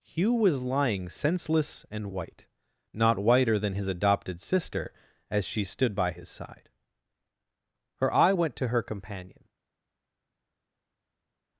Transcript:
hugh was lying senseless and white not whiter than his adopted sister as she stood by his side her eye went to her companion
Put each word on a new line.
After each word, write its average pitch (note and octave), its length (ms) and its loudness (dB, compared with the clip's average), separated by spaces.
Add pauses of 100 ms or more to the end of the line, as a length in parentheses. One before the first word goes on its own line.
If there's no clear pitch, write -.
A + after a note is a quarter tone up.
hugh G3+ 320 0
was F#3+ 280 2
lying B2 480 0
senseless D#3+ 800 -2
and G#2 200 -6
white F#2 380 -8 (460)
not A2+ 260 2
whiter A2+ 400 4
than G2 160 0
his G2 120 -2
adopted F#2+ 540 0
sister - 520 -4 (360)
as G#2 160 0
she G#2 200 -4
stood A2+ 300 -2
by F2+ 160 0
his E2+ 180 -14
side - 400 -14 (1300)
her C3 160 0
eye E3+ 200 4
went E3+ 260 0
to B2 120 -2
her A#2 140 0
companion G2 600 -10 (2250)